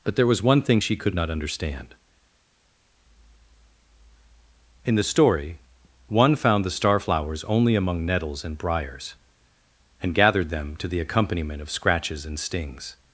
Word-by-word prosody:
But - - -3
there 125 -3 +4
was 115 -5 +3
one 135 +5 +5
thing 120 -5 +3
she 110 +1 0
could 100 -1 -3
not 85 -1 -2
understand. 75 -5 -6 2.9
In 120 - +2
the 105 - +2
story, 80 -3 +2 0.5
one 125 - +5
found 105 -8 +2
the 95 - -4
star 100 +1 +2
flowers 80 -5 -3
only 115 +1 +3
among 90 -4 -1
nettles 80 -5 -3
and 80 -2 -9
briars, 80 -6 -5 0.9
and 90 -3 -3
gathered 100 -6 +4
them 75 -2 -7
to 95 - -7
the 90 -1 -3
accompaniment 80 -6 -2
of 75 - -12
scratches 80 0 -1
and 75 -1 -9
stings. 75 -9 -7
85 Hz, 145 wpm, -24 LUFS, 75-105 Hz, 2.9 s, one